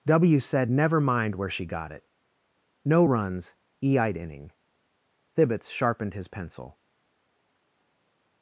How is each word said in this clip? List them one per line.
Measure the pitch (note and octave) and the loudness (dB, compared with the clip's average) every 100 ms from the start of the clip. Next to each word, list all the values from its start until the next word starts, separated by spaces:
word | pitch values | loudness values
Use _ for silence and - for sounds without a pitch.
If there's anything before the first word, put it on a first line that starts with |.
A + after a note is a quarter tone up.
W. | - D#3+ F3 D3 | 4 4 6 4
said | - C#3 A#2+ | 2 -2 2
never | C3 D#3 D#3+ | 2 2 2
mind | C#3 A#2+ A2 F#2 | 2 0 -2 -4
where | G2 | -6
she | - F2 | -6 -8
got | E2+ D#2+ | -8 -10
it. | D2 _ _ _ _ _ _ _ _ C#3 | -14 _ _ _ _ _ _ _ _ 2
NO | E3 | 4
RUNS. | E3 A#2+ G2 F#2 - _ _ _ | 4 4 0 -6 -10 _ _ _
E | C3+ C3+ | 0 2
eyed | A2+ F2 | 0 -4
INNING: | E2 C#2+ D2 _ _ _ _ _ _ _ _ - | -10 -14 -18 _ _ _ _ _ _ _ _ 0
Thibbets | D3 G#2+ - | 0 0 -6
sharpened | - B2 A#2 G#2 | -2 -2 -2 -6
his | G#2 F2+ | -8 -12
pencil. | G2 E2 - B1+ _ _ _ _ _ _ _ _ _ _ _ _ _ _ _ _ _ | -12 -12 -12 -16 _ _ _ _ _ _ _ _ _ _ _ _ _ _ _ _ _